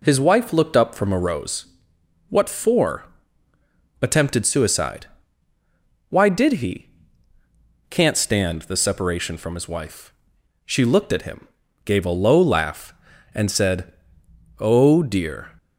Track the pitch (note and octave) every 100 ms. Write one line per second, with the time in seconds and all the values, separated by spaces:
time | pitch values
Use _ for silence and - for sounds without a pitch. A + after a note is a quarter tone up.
0 | - C3+ D3 A3 A#3 D#3+ D#3 B2 A#2 -
1 | G2+ F#2 F2+ D#2 - - - _ _ _
2 | _ _ _ - - - A3 A#3+ G2 B1
3 | - _ _ _ _ _ _ _ _ _
4 | B2+ D#3 C#3 A#2+ - C#3+ A2 - C#2 G1+
5 | - _ _ _ _ _ _ _ _ _
6 | _ E3+ G#3 F3 D4 G3+ G2 - _ _
7 | _ _ _ _ _ _ _ _ _ -
8 | D#3+ - - G#2 F#2 D#2+ - F#2 - F#2+
9 | F2+ F2 - D#2+ E2 E2+ - E2 D2+ -
10 | - _ _ _ _ _ - - A#2+ F#3
11 | G#3 E2+ - - - _ _ _ - G2+
12 | F2 F2+ G#2 D#3+ F3 E2+ D#2 - - _
13 | _ - _ - G2+ - G2 F#2 F#2 _
14 | _ _ _ - _ - A2 A#2+ C#3+ D#3+
15 | C#3+ G2 D#2 B1+ - _ _